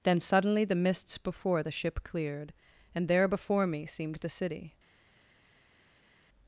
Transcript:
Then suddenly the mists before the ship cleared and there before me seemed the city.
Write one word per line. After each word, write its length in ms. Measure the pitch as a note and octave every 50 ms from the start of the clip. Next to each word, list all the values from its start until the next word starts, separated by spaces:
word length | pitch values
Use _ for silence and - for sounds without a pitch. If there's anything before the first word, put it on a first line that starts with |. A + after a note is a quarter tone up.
| _
Then 160 | F#3 F3+ F3
suddenly 460 | - - G3 F#3+ F#3+ G#3 G#3 G#3+ A3
the 100 | G3 F#3+
mists 420 | F3 F3+ F#3 F#3 - - - -
before 460 | - _ F#3 F3 - - F#3+ F3+ D#3+
the 100 | D3+ D#3
ship 320 | D3 - - E3 - - -
cleared 480 | - - E3+ D#3 D3 C#3+ D3 D3+ D3 - _ _ _ _ - - _ -
and 140 | F3 F3+ D#3
there 200 | F3 F3+ G3 F#3+
before 380 | G3 F#3 - - G3+ G3+ G3
me 200 | F3+ D#3 D3 D3+
seemed 300 | D#3+ - - D#3+ D#3 D#3
the 140 | D#3 - E3
city. 440 | - - F#3+ F3 D#3 - - D#3 _ _ _ _ _ _ _ _ _ _ _ _ _ _ _ _ _ _ _ _ _ _ _ _ _ _ _ _ _ _ _ _ _ _ _